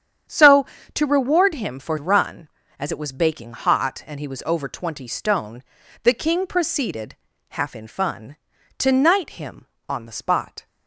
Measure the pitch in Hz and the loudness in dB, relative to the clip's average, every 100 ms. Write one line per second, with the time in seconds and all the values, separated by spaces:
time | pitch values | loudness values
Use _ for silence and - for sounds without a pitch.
0 | _ _ _ - 294 285 262 - - - | _ _ _ 8 8 8 4 -14 -12 -4
1 | 285 285 254 320 381 302 175 131 - 156 | 2 2 4 4 4 0 -6 -8 -6 -4
2 | 151 196 82 95 151 _ _ _ 147 143 | 2 2 2 -8 -20 _ _ _ -8 -6
3 | 147 131 165 - 113 117 185 127 131 - | -8 0 -2 0 -14 -4 0 0 0 -6
4 | - 143 143 131 - 165 139 - 170 151 | -12 -10 -8 -8 -4 -4 -4 -8 -8 -8
5 | 123 - 214 185 107 117 _ _ _ - | -10 -6 -2 -2 -2 -14 _ _ _ 0
6 | 240 254 311 339 370 359 330 - 233 110 | 0 0 -2 -2 -2 -4 -2 -4 -4 -6
7 | 110 - _ _ _ - 147 113 110 - | -10 -14 _ _ _ -6 -6 -6 -12 -4
8 | 185 107 110 147 _ _ _ _ 262 262 | -4 -4 -14 -20 _ _ _ _ 2 4
9 | 294 392 - - 139 - - _ - 135 | 4 2 -2 -10 -12 -12 -20 _ -6 -6
10 | 113 - - 165 - - _ _ | -6 -10 -2 -2 -2 -18 _ _